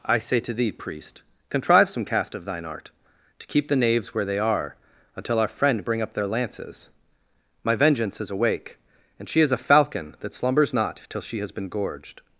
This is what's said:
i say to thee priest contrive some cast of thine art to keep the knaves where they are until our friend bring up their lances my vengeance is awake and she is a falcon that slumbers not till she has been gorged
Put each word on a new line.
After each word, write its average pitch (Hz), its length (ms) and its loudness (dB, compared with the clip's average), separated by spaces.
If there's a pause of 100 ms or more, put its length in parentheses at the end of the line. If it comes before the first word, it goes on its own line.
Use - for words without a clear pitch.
i 117 120 2
say 120 240 0
to - 120 -6
thee 113 180 0
priest - 500 -12 (280)
contrive 175 400 4
some 117 160 -4
cast 101 320 -2
of 87 100 -10
thine 87 200 -8
art - 260 -10 (480)
to - 80 -18
keep 143 220 0
the 147 60 2
knaves 117 400 2
where 104 100 2
they 98 140 -2
are 98 360 0 (400)
until 113 240 -2
our 110 80 2
friend 120 380 0
bring 113 180 -2
up 107 120 -4
their 104 140 -2
lances - 640 -6 (760)
my 113 120 2
vengeance 117 460 2
is 98 80 -6
awake 101 480 -2 (420)
and 101 80 -10
she 160 140 2
is 143 100 4
a 131 60 2
falcon 117 600 4
that - 140 -8
slumbers 131 420 0
not 107 340 -2
till 107 120 -6
she - 180 -6
has 101 140 -6
been 98 160 -6
gorged 87 540 -6 (180)